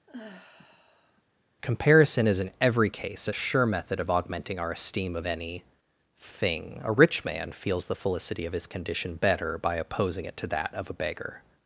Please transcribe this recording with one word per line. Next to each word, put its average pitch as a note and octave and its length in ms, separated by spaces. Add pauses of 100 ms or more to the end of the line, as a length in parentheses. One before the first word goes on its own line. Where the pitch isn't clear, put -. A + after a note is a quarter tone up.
(1600)
Comparison C3+ 640
is F#2+ 140
in F#2 100 (100)
every A#2 280
case - 380
a G#2 60
sure - 340
method F#2+ 320
of F2 100
augmenting F2+ 500
our E2+ 120
esteem F2+ 460
of E2+ 100
any E2+ 380 (560)
thing. F2 640
A A2+ 80
rich C#3+ 320
man E2 260
feels F2+ 360
the F#2 100
felicity F2 480
of E2 80
his F2 140
condition E2+ 500
better E2+ 420
by E2+ 160
opposing E2+ 500
it F2 140
to - 100
that D#2 280
of G2 160
a F2 40
beggar. - 460 (240)